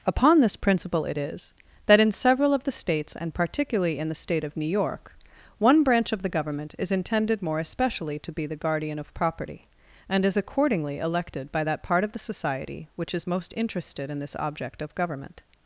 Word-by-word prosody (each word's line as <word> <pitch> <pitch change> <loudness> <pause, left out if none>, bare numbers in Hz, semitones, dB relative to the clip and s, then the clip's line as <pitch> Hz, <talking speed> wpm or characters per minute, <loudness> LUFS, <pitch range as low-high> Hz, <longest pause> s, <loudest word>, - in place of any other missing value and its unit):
Upon 310 +5 +6
this 225 -8 +5
principle 180 -4 +1
it - - -4
is, 145 +4 -6 0.3
that 210 0 +9
in 220 0 +6
several 260 +6 +4
of 275 -2 +1
the 275 - -2
States, 155 - -1
and 165 -1 -6
particularly 180 - -1
in 155 +1 -3
the 160 - -4
State 160 0 -1
of 150 0 -7
New 155 -1 -2
York, 200 +5 -2 0.5
one 265 +9 +7
branch 235 -5 +3
of 210 -3 -3
the 190 - -1
government 150 -2 -4
is 185 - -2
intended 215 +2 0
more 155 -2 -1
especially 165 -4 -2
to 150 - -9
be 155 -1 -5
the 155 - -6
guardian 155 -1 -2
of 150 - -10
property, 165 -1 -4 0.4
and 195 0 +2
is 195 - +2
accordingly 200 - 0
elected 165 -4 -4
by 160 -1 0
that 155 0 -3
part 175 +1 +2
of 210 - -3
the 230 - -7
society 155 - -5
which 170 0 -5
is 175 +1 -3
most 180 0 -2
interested 180 -11 -3
in 145 -1 -6
this 145 +1 -4
object 155 0 -6
of 150 0 -8
government. 155 -7 -5
175 Hz, 205 wpm, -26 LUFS, 155-215 Hz, 0.5 s, that